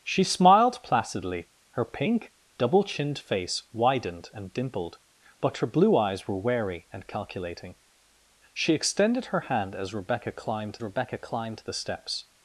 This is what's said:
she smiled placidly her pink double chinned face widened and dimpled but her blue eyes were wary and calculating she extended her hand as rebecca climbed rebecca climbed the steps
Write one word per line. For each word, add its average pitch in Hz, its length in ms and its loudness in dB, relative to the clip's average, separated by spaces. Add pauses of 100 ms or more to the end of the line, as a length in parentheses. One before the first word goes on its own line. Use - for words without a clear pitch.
she - 200 0
smiled 202 600 6
placidly 92 640 -2 (220)
her 120 140 0
pink - 480 -2 (240)
double 151 260 4
chinned 147 360 -4
face - 520 -4
widened 110 600 0
and 98 200 -12
dimpled 107 460 -4 (420)
but - 180 -2
her - 80 0
blue 175 300 4
eyes 101 300 2
were 98 120 -2
wary 104 540 -2
and 98 140 -12
calculating 90 680 -8 (760)
she - 220 2
extended 226 520 0
her 180 140 -2
hand 101 340 -2
as 95 200 -6
rebecca 110 380 -4
climbed 107 500 -8
rebecca 110 360 -6
climbed 113 460 -8
the 98 80 -8
steps - 520 -8 (200)